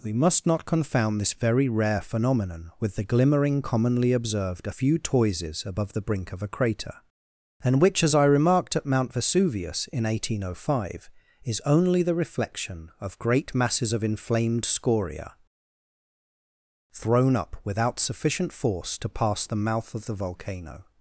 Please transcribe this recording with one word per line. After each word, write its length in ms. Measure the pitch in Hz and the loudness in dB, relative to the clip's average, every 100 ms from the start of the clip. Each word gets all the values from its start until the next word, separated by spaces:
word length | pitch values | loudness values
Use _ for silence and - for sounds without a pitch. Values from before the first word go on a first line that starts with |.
We 100 | 110 | -2
must 340 | 110 165 - 170 | 2 2 2 0
not 180 | 165 | 0
confound 560 | - 165 147 127 110 104 | 0 -2 2 0 2 0
this 140 | 101 | -2
very 340 | - 117 120 139 | 0 2 2 2
rare 320 | 110 107 104 | 2 2 0
phenomenon 720 | - 113 120 127 95 82 82 - | -2 0 2 2 -2 -8 -14 -4
with 160 | 110 - | -4 -2
the 80 | |
glimmering 560 | 98 120 131 147 143 143 | 0 4 4 4 2 0
commonly 540 | - 123 120 123 123 | 0 0 2 2 2
observed 520 | 123 117 107 95 90 104 | 2 0 -2 -2 -4 -8
a 60 | |
few 300 | - 131 160 | -2 0 0
toises 640 | - 131 110 87 82 76 | 2 2 2 0 -6 -8
above 280 | 107 95 101 | -6 -4 -4
the 100 | 110 | -4
brink 280 | 98 98 90 | -4 -4 -6
of 120 | 90 | -8
a 40 | 101 | -8
crater, 460 | - 123 104 - - _ _ _ _ _ _ | -2 -2 0 -8 -14 _ _ _ _ _ _
and 160 | 127 135 | 2 4
which 240 | 185 190 | 4 4
(as 100 | 160 | 2
I 120 | 147 143 | 6 6
remarked 500 | 143 160 185 - 160 | 6 6 4 2 -4
at 100 | 143 | 0
Mount 280 | 131 127 | 0 0
Vesuvius 760 | 123 - 175 190 104 82 - - | -4 0 2 2 0 -6 -8 -6
in 160 | 120 | -2
eighteen 400 | 110 113 - 107 | -2 -2 -4 -4
oh 100 | 95 | -4
five) 560 | 90 - 135 95 - - - _ _ - | -6 -2 -2 -2 -10 -14 -20 _ _ -8
is 160 | 104 | -4
only 400 | - 151 180 180 | 4 4 6 2
the 140 | 175 170 | 2 0
reflection 760 | 170 - 110 - - 85 82 _ | -2 -4 -4 -6 -10 -10 -14 _
of 180 | 98 - | -12 -4
great 340 | 113 127 - | 2 2 2
masses 400 | 127 120 - 113 | 0 0 0 -2
of 100 | 113 | 0
inflamed 640 | 107 107 - 113 117 117 - | 0 -2 0 0 2 0 -2
scoria, 720 | - 123 113 87 76 - - _ _ _ _ _ _ _ _ _ _ _ _ _ _ _ | -2 0 0 -2 -8 -12 -18 _ _ _ _ _ _ _ _ _ _ _ _ _ _ _
thrown 420 | - 110 120 131 123 | -8 2 4 4 2
up 220 | - - | -2 -8
without 380 | - 101 120 - | -6 -2 -2 -2
sufficient 540 | - 120 156 - 180 | -6 -2 -4 -2 -6
force 440 | - 123 90 - - | -2 -2 -2 -8 -8
to 120 | - | -8
pass 360 | - 110 104 - | -2 -2 -2 -4
the 160 | 110 | -4
mouth 320 | 107 113 - | -2 -2 -4
of 120 | 113 - | -10 -8
the 80 | |
volcano.) 720 | 101 95 90 - 92 80 65 - _ | -6 -6 -6 -10 -10 -12 -16 -20 _